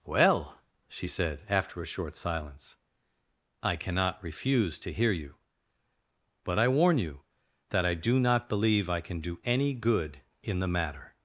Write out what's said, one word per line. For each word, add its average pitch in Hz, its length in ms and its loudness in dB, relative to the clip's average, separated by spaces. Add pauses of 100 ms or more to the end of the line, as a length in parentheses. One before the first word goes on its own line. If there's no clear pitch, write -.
"Well," 101 540 2 (280)
she - 200 -8
said, 78 420 -2
after 95 320 0
a 82 60 -6
short 82 300 -6
silence, 76 600 -6 (880)
"I 92 140 0
cannot 90 460 -2
refuse 98 580 0
to 87 120 -6
hear 107 200 0
you. 76 220 -6 (1080)
But 92 140 0
I 117 100 4
warn 156 300 4
you 76 240 -4 (480)
that 90 140 2
I 87 100 2
do 113 260 2
not 123 280 2
believe 104 400 2
I 87 120 0
can 85 200 -6
do 85 240 -6
any 135 280 0
good 110 480 0 (220)
in 92 180 -2
the 92 80 0
matter." 80 460 -4 (100)